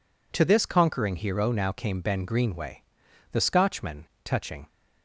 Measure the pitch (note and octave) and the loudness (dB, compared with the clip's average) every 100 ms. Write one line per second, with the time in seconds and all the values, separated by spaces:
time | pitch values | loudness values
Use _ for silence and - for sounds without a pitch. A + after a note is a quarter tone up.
0 | _ _ _ - D3+ A3 - F3+ E3+ - | _ _ _ 0 4 4 4 4 4 2
1 | G#2 F2 G2+ F#2+ A2 A2+ F#2+ - A2 F#2 | -2 -2 -2 0 0 2 -2 -2 -4 -2
2 | G#2 G2 F2+ A2+ A#2+ F2 D2 - _ _ | -2 -2 0 0 0 -2 -8 -12 _ _
3 | _ _ _ A#2 - F3+ G3 - E2+ D2 | _ _ _ -2 2 2 2 0 -8 -8
4 | - _ - B2+ - D2 D2+ _ _ _ | -16 _ -4 -4 -4 -12 -14 _ _ _